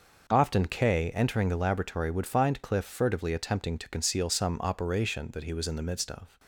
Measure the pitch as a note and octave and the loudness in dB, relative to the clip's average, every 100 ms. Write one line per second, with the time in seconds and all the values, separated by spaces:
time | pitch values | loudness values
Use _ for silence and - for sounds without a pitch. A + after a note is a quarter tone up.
0 | - - _ B2 C#3+ G2+ E2+ - A#2+ F2 | -20 -20 _ 4 6 4 2 2 2 4
1 | E2+ F2+ A#2+ A2+ F#2+ F2 F2+ G2 - F2 | 0 0 0 2 0 2 2 0 -2 -2
2 | D#2+ F2+ F2 B2+ C3+ C3+ - G2+ - - | 0 -2 0 2 2 0 -2 -2 -2 0
3 | B2 G#2+ E2+ E2 - G#2 F2 D#2+ - E2+ | 0 2 -2 -2 0 -2 0 -4 -6 -4
4 | - F#2 E2+ - F#2 E2+ F#2 F#2 F2 F#2 | -2 0 0 2 0 0 -2 -2 0 0
5 | A2 - D#2 D#2 D#2 E2 E2 D#2 D#2+ F2+ | 0 -4 -6 -8 -6 -4 -2 -2 -4 -4
6 | - - F#2 _ | -6 -8 -14 _